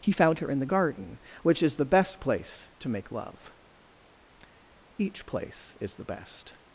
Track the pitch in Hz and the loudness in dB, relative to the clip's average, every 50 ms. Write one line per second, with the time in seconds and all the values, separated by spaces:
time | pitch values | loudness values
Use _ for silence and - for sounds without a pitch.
0 | - 208 190 - 175 160 160 - 156 - 139 139 135 131 185 190 185 151 123 101 | 2 2 6 6 6 6 6 2 0 -2 0 -2 0 2 2 2 2 2 -2 -6
1 | 95 - 117 - - - - - - 165 165 - 175 151 131 - 147 131 190 190 | -12 -12 -14 -16 -18 -20 -20 0 4 4 4 6 4 2 2 0 2 4 6 4
2 | 185 - - - - 131 113 90 - - - - - - - _ - 127 110 98 | 4 4 -4 -4 -2 0 0 0 -2 -10 -14 -16 -16 -18 -18 _ -6 -4 -4 -4
3 | - - 110 110 - - - - - - - - - - - - - - - _ | -6 -8 -8 -8 -8 -10 -14 -16 -20 -20 -20 -20 -20 -20 -20 -20 -20 -20 -20 _
4 | - - - - - _ - - - - - - - - - - - - - - | -20 -20 -20 -20 -20 _ -20 -20 -20 -20 -20 -20 -20 -20 -20 -20 -20 -16 -4 -4
5 | 202 190 - - - - - 98 - - - - - - - - 113 98 - - | -4 -4 -4 -10 -10 -6 -6 -6 -6 -8 -12 -16 -16 -16 -10 -8 -8 -8 -8 -10
6 | - - 92 - 92 - - - - - - - - - | -10 -10 -10 -10 -10 -14 -16 -16 -16 -18 -20 -20 -20 -20